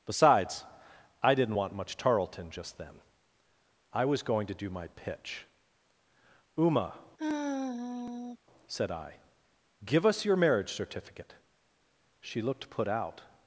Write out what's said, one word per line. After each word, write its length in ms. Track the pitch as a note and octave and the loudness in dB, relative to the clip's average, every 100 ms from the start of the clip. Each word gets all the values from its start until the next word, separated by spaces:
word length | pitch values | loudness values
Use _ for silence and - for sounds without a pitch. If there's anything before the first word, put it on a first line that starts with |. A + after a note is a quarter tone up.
Besides, 600 | - - D#3 A#2 F#2 - - - - - _ _ | -6 6 8 8 4 -6 -12 -20 -20 -20 _ _
I 140 | B2 | 2
didn't 220 | C3+ A#2 | 4 2
want 200 | G#2 F#2+ | 0 -2
much 220 | G2 F#2 - | -6 -8 0
Tarleton 540 | C3 A2 F2+ - E2+ | 2 2 0 -6 -12
just 280 | F2 E2 - | -12 -14 -14
then. 220 | D#2+ - _ _ _ _ _ _ _ _ _ | -16 -16 _ _ _ _ _ _ _ _ _
I 120 | A2 | -2
was 180 | C3+ C#3 | 0 0
going 240 | - A2 G2 | 2 0 0
to 80 | |
do 160 | F#2+ G2+ | -6 -6
my 160 | F#2 E2 | -8 -10
pitch. 580 | - - - - - - _ _ _ _ _ _ _ _ _ _ - | -10 -10 -10 -12 -14 -16 _ _ _ _ _ _ _ _ _ _ 2
"Uma," 420 | E3 C3+ E2+ - - _ D#4 D4+ C#4+ C4+ C4 A#3+ B3 B3 A#3+ A#3+ B3 A#3+ _ _ _ | 4 4 0 -8 -20 _ -4 -4 -4 -4 -6 -8 -10 -10 -10 -12 -14 -16 _ _ _
said 240 | - G2+ | -6 -6
I, 280 | E2+ C#2+ - _ _ _ _ _ _ | -6 -12 -18 _ _ _ _ _ _
"give 220 | G2+ D3+ G#3+ | 0 4 4
us 180 | G#3 | 2
your 140 | G#3 F#3 | 0 4
marriage 340 | E3+ A2+ F#2 | 6 4 0
certificate." 640 | - G2 F2+ - - - - _ _ _ _ _ _ _ _ | -6 -8 -8 -12 -18 -18 -20 _ _ _ _ _ _ _ _
She 200 | - A#2+ | -8 -4
looked 280 | A2+ C3+ - | -4 -6 -8
put 180 | - G2+ | -4 -2
out. 360 | A2+ F2 - - _ | -2 -4 -10 -20 _